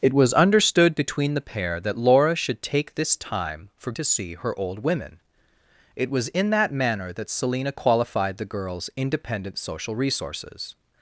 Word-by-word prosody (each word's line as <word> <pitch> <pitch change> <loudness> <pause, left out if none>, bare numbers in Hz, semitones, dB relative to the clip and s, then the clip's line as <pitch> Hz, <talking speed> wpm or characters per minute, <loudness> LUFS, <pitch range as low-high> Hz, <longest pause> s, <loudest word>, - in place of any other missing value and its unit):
It 135 - +4
was 135 -3 +5
understood 175 -3 +6
between 145 -1 -1
the 145 - -4
pair 90 -6 -4
that 105 +4 -4
Laura 130 +7 +6
should - - -3
take 145 +1 -2
this 155 0 +2
time 90 -3 -7
for 125 - -8
to 155 - -6
see 100 - +1
her 85 - -5
old 95 +1 -5
women: 135 - -3 0.7
it 130 0 -3
was 125 -3 -1
in 195 +4 0
that 215 -6 +3
manner 115 -9 -1
that 110 +3 -9
Selina 130 +2 -2
qualified 115 -7 +1
the 110 - -6
girl's 95 -3 -7
independent 120 -8 -4
social 110 - -6
resources. 135 +3 -4
125 Hz, 170 wpm, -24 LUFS, 100-145 Hz, 0.7 s, understood